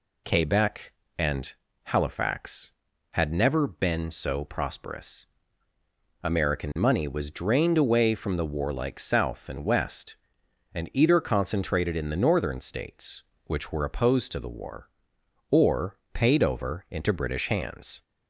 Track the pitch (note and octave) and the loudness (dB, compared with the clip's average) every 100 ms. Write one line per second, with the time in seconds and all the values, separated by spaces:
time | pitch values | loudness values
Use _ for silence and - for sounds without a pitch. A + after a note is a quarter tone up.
0 | _ _ - F#2+ D#2 G2 G#2+ - - _ | _ _ 0 2 4 2 2 -2 -20 _
1 | _ - D#2 C#2 - - _ _ - G#2 | _ -2 -2 0 -4 -8 _ _ -2 0
2 | D2+ - A1 - - - - _ _ _ | 0 -2 -4 -4 -6 -8 -8 _ _ _
3 | _ - D#2 E2 A#2+ D#3 D3 F2 F2+ E2 | _ -2 0 2 2 2 -2 0 0 0
4 | E2 - D#2 C#2 C#2+ - C#2+ - - - | -2 -2 -2 -2 -4 -4 -4 -4 -8 -6
5 | - - - _ _ _ _ _ _ _ | -2 -4 -6 _ _ _ _ _ _ _
6 | _ _ E2 E2 D2 D2 D2+ D#2 A#2 A2 | _ _ -2 2 2 0 -4 0 2 2
7 | D2+ C#2 D2 - F2+ C3 E3+ D#3+ C3 A#2 | 0 -4 -6 -4 0 2 2 2 4 4
8 | A2+ A2 G#2 F2 D#2+ D2 C#2+ C2 C2+ - | 4 2 -2 -2 -2 -2 -2 -2 -6 -4
9 | - A#2+ D2 A#1+ - C#2 D2+ A2+ - - | 0 2 0 -4 -10 -6 0 0 -2 -6
10 | - - _ _ _ _ _ F2 D#2+ B2+ | -8 -12 _ _ _ _ _ -6 -4 2
11 | D#3 E3+ - G#2 G2 G2+ F#2 F#2 E2+ D#2+ | 4 4 4 0 2 0 0 0 0 -2
12 | D2+ D#2+ B2+ F3 E2+ C2 - - - - | -2 2 2 2 0 -4 -4 -6 -10 -10
13 | - - _ _ - D2+ - D#2+ C#2+ - | -10 -10 _ _ -4 -4 -2 -4 -2 2
14 | A#2+ C3 - - A#1+ A#1 - A1 - _ | 2 2 0 -4 -6 -10 -12 -12 -18 _
15 | _ _ _ _ _ D#3 A2 B1+ F#2+ _ | _ _ _ _ _ 4 4 2 -4 _
16 | _ - A#2 D3 F2 A#1+ B1+ E2+ _ D#2+ | _ 0 2 4 2 0 -4 -6 _ -2
17 | F2+ F#2 C2 B1+ - G#2 C2 - - - | -2 0 -2 -2 -2 -4 -4 -6 -6 -6
18 | _ _ | _ _